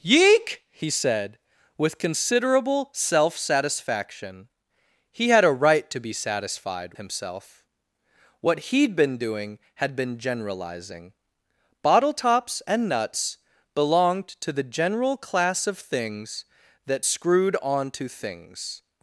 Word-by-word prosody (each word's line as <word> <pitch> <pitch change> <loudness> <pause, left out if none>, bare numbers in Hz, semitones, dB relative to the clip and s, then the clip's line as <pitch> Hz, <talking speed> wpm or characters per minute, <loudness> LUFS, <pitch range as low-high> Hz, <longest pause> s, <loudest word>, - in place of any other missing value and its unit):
"Yeek," 390 - +6
he 160 - -6
said, 105 -7 -1 0.4
with 155 +1 -1
considerable 260 - +1
self 160 - +2
satisfaction. 110 -8 -3 0.6
He 235 +1 -1
had 225 -2 +8
a - - +7
right 150 +3 +4
to 130 - -5
be 115 -2 -9
satisfied 95 -4 -5
himself. - - -10 0.8
What 170 0 0
he'd 270 -3 +3
been 135 -6 +2
doing 105 -3 -6 0.2
had 140 -1 -3
been 125 -3 -4
generalizing. 95 -6 -8 0.7
Bottle 290 +2 +5
tops 245 -3 +1
and 215 +2 0
nuts 110 - -2 0.4
belonged 175 +5 +2
to 160 - -4
the 140 -3 -4
general 215 - -1
class 185 -4 0
of 205 -2 -3
things 110 -2 -6 0.4
that 135 0 -2
screwed 180 +3 +2
onto 135 -1 -3
things. 90 -8 -10
150 Hz, 115 wpm, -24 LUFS, -, 0.8 s, had